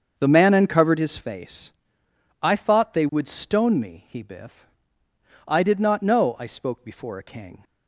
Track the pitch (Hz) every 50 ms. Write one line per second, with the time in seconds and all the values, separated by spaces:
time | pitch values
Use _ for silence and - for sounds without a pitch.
0 | _ _ _ _ 143 139 151 165 180 202 202 196 196 - - 165 160 160 160 156
1 | 160 151 - - _ 117 101 92 87 - - - - - _ _ _ _ _ _
2 | _ _ _ _ _ _ _ _ - 165 202 202 _ - 214 220 226 _ _ 170
3 | 156 143 - 151 139 - - - - _ 208 208 226 240 220 151 113 92 82 82
4 | _ _ - 120 107 98 95 90 104 117 _ _ _ _ _ _ _ _ _ _
5 | _ _ _ _ _ _ _ _ _ - 151 170 180 202 208 190 214 208 208 208
6 | 202 196 233 240 196 123 117 - 120 117 - - - 135 120 _ _ 113 - -
7 | - 120 101 95 - - - 117 101 87 - 98 - _ _ _ _